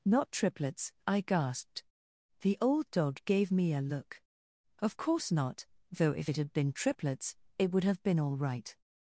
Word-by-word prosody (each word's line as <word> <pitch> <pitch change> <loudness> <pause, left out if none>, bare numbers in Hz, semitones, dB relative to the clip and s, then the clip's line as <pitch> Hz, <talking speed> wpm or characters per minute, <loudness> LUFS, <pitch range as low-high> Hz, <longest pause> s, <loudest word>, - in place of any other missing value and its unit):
"Not 235 +8 +4
triplets," 155 - -1
I 200 +1 +3
gasped. 155 - -1 0.6
The 195 0 +2
old 280 +6 +3
dog 145 -7 0
gave 200 -1 +3
me 185 -3 +3
a 140 -2 0
look. 140 -2 -6 0.6
"Of 215 -1 -1
course 325 - 0
not, 140 -7 -1 0.2
though 165 -5 +3
if 150 - -3
it 150 - 0
had 150 0 -2
been 140 -2 +2
triplets, 145 - -2 0.2
it 190 -1 +3
would 190 -1 +4
have 195 -1 +2
been 175 -6 +4
all 140 -2 0
right. 130 -5 -4
175 Hz, 175 wpm, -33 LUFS, 140-200 Hz, 0.6 s, Not